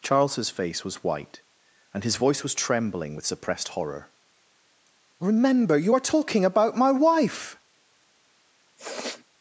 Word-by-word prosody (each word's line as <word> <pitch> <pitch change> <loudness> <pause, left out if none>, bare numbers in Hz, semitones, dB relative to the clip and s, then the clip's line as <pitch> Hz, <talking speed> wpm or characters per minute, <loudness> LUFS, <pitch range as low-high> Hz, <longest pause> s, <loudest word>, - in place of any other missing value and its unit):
Charles's 135 -3 +1
face 85 -2 -5
was - - -9
white, - - -6 0.5
and 100 - -7
his 115 -3 +1
voice 135 +4 +1
was 140 -2 -2
trembling 100 - -2
with 75 - -12
suppressed - - -4
horror. - - -8 1.1
"Remember 225 - +3
you 205 - +3
are 260 - +5
talking 270 - +1
about 215 +4 +3
my 260 +2 +5
wife!" 315 +4 +2
165 Hz, 120 wpm, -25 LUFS, -, 1.1 s, are